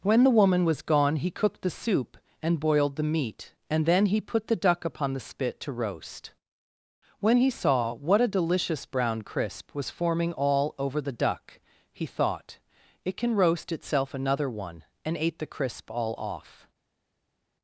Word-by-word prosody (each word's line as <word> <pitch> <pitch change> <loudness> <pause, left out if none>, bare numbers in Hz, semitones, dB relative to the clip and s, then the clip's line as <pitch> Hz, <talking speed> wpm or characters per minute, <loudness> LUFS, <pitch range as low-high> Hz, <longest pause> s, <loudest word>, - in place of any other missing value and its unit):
When 220 +5 +6
the 265 - +8
woman 195 -6 +6
was 160 -3 +1
gone 145 0 +3
he 180 +6 -1
cooked 210 +4 -1
the 185 - 0
soup 175 - -2 0.3
and 165 +1 +1
boiled 145 -2 +2
the 155 0 -1
meat, 140 -9 -3 0.2
and 155 0 +1
then 180 +5 +5
he 210 +2 +2
put 225 0 -2
the 230 - +3
duck 175 -4 +2
upon 140 -3 -2
the 135 - -3
spit 125 +2 -5
to 140 - -6
roast. 105 -9 -6 0.9
When 225 +4 +4
he 255 +2 +5
saw 130 - +1
what 190 - +3
a 245 - +5
delicious 175 -5 0
brown 120 -4 -1
crisp - - -5
was 140 -3 -4
forming 170 0 0
all 140 0 +1
over 140 +2 -1
the 140 -4 -6
duck, - - -2 0.3
he - - -5
thought, - - -3 0.5
"It 185 - -3
can 240 0 0
roast 175 -4 +2
itself 140 -4 -2
another 135 +1 0
one," 90 -9 -8 0.2
and 160 +2 -2
ate 165 +1 -2
the 155 - -6
crisp 130 -5 -5
all 115 -1 -2
off. 105 -7 -9
155 Hz, 175 wpm, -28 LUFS, 135-180 Hz, 0.9 s, the